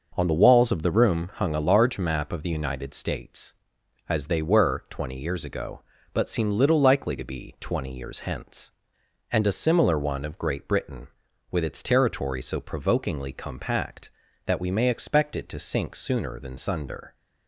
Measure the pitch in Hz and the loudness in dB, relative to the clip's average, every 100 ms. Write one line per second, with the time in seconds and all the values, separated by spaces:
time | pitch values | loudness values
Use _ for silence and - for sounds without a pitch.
0 | _ - 90 80 110 123 123 85 85 92 | _ -2 0 6 8 8 6 2 2 4
1 | 117 82 85 - 90 76 78 101 123 - | 4 2 -2 -4 -2 0 4 4 4 0
2 | 87 78 73 82 82 78 76 69 69 - | -2 -2 -2 -4 -2 -2 -2 -4 -6 -6
3 | - 65 58 - - _ _ _ _ _ | -4 -4 -6 -12 -12 _ _ _ _ _
4 | - 80 71 82 80 107 78 67 _ - | -4 -4 0 -2 4 4 4 0 _ -8
5 | 69 65 76 90 73 64 55 52 _ _ | -6 -4 -4 -4 -6 -8 -8 -10 _ _
6 | _ 117 110 - 107 101 143 160 135 139 | _ -4 -2 0 0 2 4 6 4 4
7 | - 67 60 65 50 - - 80 67 65 | 0 -4 -4 -8 -10 -12 -4 -4 -4 -8
8 | 58 - - 69 - - - _ _ _ | -8 -6 -4 -6 -6 -12 -12 _ _ _
9 | _ _ _ 117 101 - 160 175 113 78 | _ _ _ 0 2 2 4 4 4 2
10 | 71 69 76 73 80 71 - 101 - 64 | 0 -2 -4 -4 -2 -2 0 0 0 -12
11 | 57 _ _ _ _ 90 80 - - 127 | -14 _ _ _ _ -2 0 -2 2 2
12 | 127 - 69 65 - 73 - 78 80 123 | 2 0 -4 -2 -2 -4 -4 -2 2 2
13 | 110 76 67 - - 65 - 117 - - | 0 -4 -4 -6 -10 -8 -4 -4 -4 -12
14 | - _ _ _ - 90 90 98 123 120 | -18 _ _ _ -2 0 0 2 2 0
15 | - 151 147 82 - 73 - 120 82 - | 2 0 0 -6 -6 -6 -2 -2 -2 -6
16 | - 127 69 57 64 65 - 87 67 50 | -2 -2 -2 -8 -8 -6 -4 -4 -4 -10
17 | - _ _ _ | -14 _ _ _